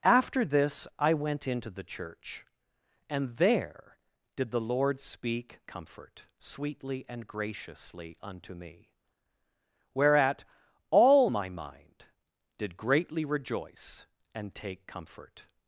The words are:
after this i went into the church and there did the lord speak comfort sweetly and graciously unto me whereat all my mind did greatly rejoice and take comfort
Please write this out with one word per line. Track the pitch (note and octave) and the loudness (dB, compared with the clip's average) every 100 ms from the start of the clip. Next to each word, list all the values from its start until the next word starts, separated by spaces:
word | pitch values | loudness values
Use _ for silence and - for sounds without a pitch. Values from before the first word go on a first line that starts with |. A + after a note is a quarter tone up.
after | F#3 A#3+ - C4+ | 6 4 4 -2
this | F#3 C#3+ C#3+ - - - | 2 2 2 -2 -14 0
i | D3 | 2
went | D#3 D3+ D3 - | 2 0 -2 -2
into | B2 A2+ | -4 -4
the | F#2+ | -10
church | F#2 - E2 E2 - - _ _ _ _ _ _ _ | -12 -10 -10 -10 -16 -16 _ _ _ _ _ _ _
and | C#3+ C3 | -2 -2
there | A#2 F#3 A3 D2+ - - _ _ _ _ | 2 4 4 -2 -12 -20 _ _ _ _
did | - B2 | -6 -2
the | A#2 | -2
lord | A2+ B2+ C#3 C3+ | 0 0 0 0
speak | - - A#2+ A#2 A#2+ - - | -8 -6 -4 -4 -6 -20 -14
comfort | - D#2+ - D2 - - _ | -12 -12 -18 -20 -20 -20 _
sweetly | - - D3 D3 C3+ C3+ - | -16 -6 -6 -6 -6 -6 -6
and | A#2+ A2 | -10 -8
graciously | G#2+ G#2+ G#2 - D#2 - F2+ E2 E2 | -4 -4 -6 -12 -14 -14 -12 -12 -12
unto | G2+ F#2 - | -12 -12 -12
me | F2 E2+ F2 _ _ _ _ _ _ _ _ _ _ _ | -12 -12 -16 _ _ _ _ _ _ _ _ _ _ _
whereat | C3+ D3 D3 C3+ C3+ - _ _ _ _ | 2 6 6 4 0 -12 _ _ _ _
all | G3 B3 C#4+ B3 | 6 8 8 6
my | A2+ F#2 | 2 -2
mind | F2 D2 C#2 D2 _ - _ _ _ _ - | -8 -10 -14 _ _ -20 _ _ _ _ -8
did | G#2 F2+ | -8 -4
greatly | A2 C#3+ F3 D#3+ | 2 2 2 -6
rejoice | D3 D3 C3 G#2+ D#2 - - - - _ _ | -2 -4 -2 -6 -6 -14 -14 -14 -18 _ _
and | A2 G#2 | -10 -8
take | - G#2 F#2+ - | -8 -10 -10 -12
comfort | F#2+ E2 - C#2+ - - _ | -14 -12 -18 -20 -20 -20 _